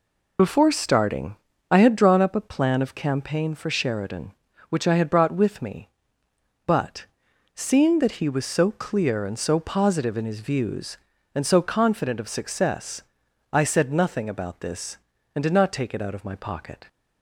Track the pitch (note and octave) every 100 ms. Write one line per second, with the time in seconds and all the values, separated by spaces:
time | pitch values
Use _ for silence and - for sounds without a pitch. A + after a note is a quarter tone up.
0 | _ _ _ - F#3 - D#4 C#4+ - A#2+
1 | G#2 C2+ D2 G#2+ _ _ _ F3+ A#3+ A3
2 | G3 F#3 F#3+ F3 - - C3 C3 C3 -
3 | D3 C#3 C#3 D#3 D#3+ D3+ E3 - C3+ A2
4 | G2 F#2 D#2 _ _ _ _ D#3+ F3 E3+
5 | D#3+ E3+ D#3+ F3 G#3 - A2 D3 - _
6 | _ _ _ _ _ _ - D#3+ - -
7 | - _ _ _ _ - - C4+ D#4 E4
8 | B3 - D3+ C3+ - - F#3 - - G#3
9 | D#3 G#2+ G2+ A2 - D#3+ - G3 G3+ E3+
10 | A#2+ G#2+ A2 G#2+ G#2+ C#3+ G#2+ F#2+ - -
11 | _ _ _ C#3+ C#3 F3+ E3+ - A3+ G#3
12 | C3 A2+ G#2+ - - - F3 G2 - -
13 | _ _ _ _ _ C#3+ D3+ F3 C3+ D3+
14 | F3+ - G#2+ G2 F2+ - F2 E2+ - -
15 | _ _ _ D3 D3+ F#3+ F#3 - B2 G#2+
16 | G2+ F#2+ G2 F#2+ - E2+ - E2 - _
17 | _ _